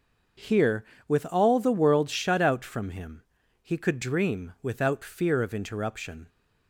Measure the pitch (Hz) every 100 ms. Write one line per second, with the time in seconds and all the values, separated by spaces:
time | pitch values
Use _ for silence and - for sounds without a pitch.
0 | _ _ _ - - 214 131 110 - -
1 | - 147 - 180 214 247 247 208 151 147
2 | 147 - - 180 165 131 - 123 98 90
3 | 82 78 _ _ _ _ _ 165 - 135
4 | 127 156 190 98 87 - 131 117 135 139
5 | - - 175 139 110 110 98 107 107 -
6 | - 80 85 _ _ _